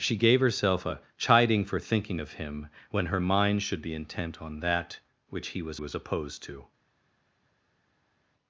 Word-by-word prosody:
She 115 Hz, -, +2 dB
gave 115 Hz, +4 st, +6 dB
herself 100 Hz, -8 st, +2 dB
a -, -, -4 dB, 0.2 s
chiding 115 Hz, -3 st, +6 dB
for 100 Hz, -, -3 dB
thinking 105 Hz, -6 st, -2 dB
of 75 Hz, 0 st, -9 dB
him 75 Hz, -1 st, -8 dB, 0.2 s
when 100 Hz, -4 st, -1 dB
her 95 Hz, +2 st, 0 dB
mind 100 Hz, +2 st, +3 dB
should 100 Hz, -5 st, -3 dB
be 80 Hz, -, -6 dB
intent 80 Hz, +1 st, -7 dB
on 75 Hz, -1 st, -10 dB
that 85 Hz, 0 st, -1 dB, 0.3 s
which -, -, -7 dB
he 90 Hz, -, -6 dB
was 80 Hz, -1 st, -8 dB
was 75 Hz, -2 st, -9 dB
opposed 75 Hz, -3 st, -5 dB
to. 70 Hz, -2 st, -13 dB
90 Hz, 165 wpm, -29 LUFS, 80-100 Hz, 0.3 s, gave